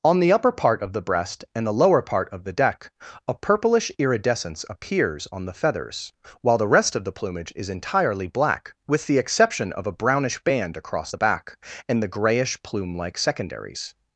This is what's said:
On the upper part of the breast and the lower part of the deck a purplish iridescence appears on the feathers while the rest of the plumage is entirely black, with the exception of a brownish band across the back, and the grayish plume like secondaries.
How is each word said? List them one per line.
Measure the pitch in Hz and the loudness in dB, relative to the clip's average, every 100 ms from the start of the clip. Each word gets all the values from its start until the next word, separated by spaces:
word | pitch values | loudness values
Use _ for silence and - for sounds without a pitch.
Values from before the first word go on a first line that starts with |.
On | 156 180 | 4 4
the | 175 | 4
upper | 220 254 | 4 4
part | 247 127 110 | 4 2 2
of | 101 | -2
the | 101 | -4
breast | 92 90 87 - - | 0 0 0 -8 -8
and | 113 113 | -2 -2
the | |
lower | 107 185 151 | 4 4 4
part | - 101 92 | 2 -2 -2
of | 92 | -8
the | 95 | -6
deck | 90 127 - - _ - - - | 2 0 0 -16 _ -20 -10 -8
a | |
purplish | 127 - 214 233 233 226 - | -6 0 2 4 2 0 -2
iridescence | 135 117 123 117 85 80 - | 0 2 0 -2 -4 -10 -12
appears | - - 196 104 73 - | -12 -2 0 0 -2 -10
on | 95 | -8
the | 92 | -8
feathers | - 160 98 57 - - _ - - | 0 0 0 -8 -10 -14 _ -20 -2
while | 120 117 | 2 4
the | 104 | 6
rest | 170 220 | 4 4
of | 117 | -2
the | 98 | -6
plumage | - 101 87 85 | -6 -6 -6 -8
is | - 98 | -8 -6
entirely | 95 - 190 156 98 | -6 -2 2 2 0
black, | 92 120 147 87 - _ - | -4 0 0 -2 -6 _ -2
with | 151 | -2
the | - 135 | 2 2
exception | - - 220 - 98 | 2 2 2 2 -4
of | - | -4
a | 98 | -6
brownish | 87 117 139 131 - | -2 0 2 0 -2
band | - 135 90 | 0 0 -2
across | 80 - 82 - | -6 -6 -6 -6
the | - | 0
back, | 107 87 - - - - - | 0 0 -6 -20 -18 -14 -2
and | 117 | -2
the | 104 | -2
grayish | 104 110 120 127 - | 0 2 2 -2 -6
plume | - 107 90 | -6 -6 -4
like | 87 87 - | -4 -6 -2
secondaries. | - 143 101 52 50 - - _ _ | -4 -2 -8 -8 -12 -12 -14 _ _